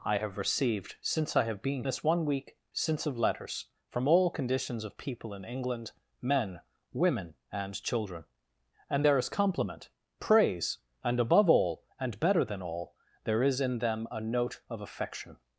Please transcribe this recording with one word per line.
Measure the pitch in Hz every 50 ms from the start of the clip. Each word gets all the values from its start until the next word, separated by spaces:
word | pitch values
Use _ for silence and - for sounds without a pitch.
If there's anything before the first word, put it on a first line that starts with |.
| -
I | 107 107
have | 101 107 104 95 104
received | 95 - - - 139 120 110 101 95 - - _
since | - - - 160 156 - -
I | 139 113
have | 113 107 101
been | - 135 143 135
this | 117 139 123 -
one | - 151 170 175 160
week, | 147 143 139 - - _ _ _ _
since | _ - - - 156 147 - 151
of | 131 117
letters | 117 104 95 - - - - - - _ _ _ _ _
from | - 123 131
all | 139 165 185 185 175
conditions | - - 135 120 131 131 - - 123 113 107
of | 104 -
people | - - 139 123 - - 110 101
in | 98 98
England, | 110 123 131 123 127 123 117 113 - _ _ _ _ _ _
men, | - 127 143 135 110 95 90 85 _ _ _ _ _ _
women, | - 120 160 180 139 104 90 85 - _ _ _
and | - 101 98 98 95
children, | - - - 127 117 107 98 90 82 80 _ _ _ _ _ _ _ _ _ _ _ _ _
and | 151 143
there | 147 147 143
is | 131 - -
compliment, | - - 202 196 180 - 117 92 82 82 - - _ _ _ _ _ _
praise, | - - 214 226 190 117 92 85 - - - _ _ _ _ _
and, | - 120 123 120
above | 117 113 160 196 208 175
all, | 147 110 95 87 80 - _ _ _ _
and | 131 123 110 -
better | 151 180 202 180 131
than | - 104 92
all, | 92 87 82 87 87 - _ _ _ _ _ _ _
there | 113 107 113
is | 127 139 131 127
in | 139 127 127 113
them | 120 113 110 110 113 -
a | 123 113
note | 110 110 120 123 123 120 - - _ _
of | 120 104
affection. | 104 - - - 107 - - - - 92 78 _ _ _ _